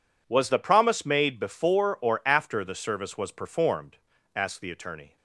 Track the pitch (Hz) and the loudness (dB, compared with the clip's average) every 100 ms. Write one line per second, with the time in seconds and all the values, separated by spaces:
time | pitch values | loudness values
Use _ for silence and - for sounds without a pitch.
0 | _ _ _ 123 131 127 - 202 233 220 | _ _ _ 0 2 0 6 6 6 0
1 | 147 143 147 120 - - 180 190 202 - | 0 0 0 -2 -10 -2 0 2 0 -2
2 | 120 110 135 147 - 110 92 92 - 101 | 0 0 2 2 2 -6 -4 -8 -6 -4
3 | 98 - 98 - 98 - 160 85 73 _ | -6 -6 -8 -8 -8 0 0 0 -8 _
4 | _ _ _ 104 98 - 92 85 90 80 | _ _ _ -6 -6 -6 -12 -10 -12 -14
5 | 73 _ | -16 _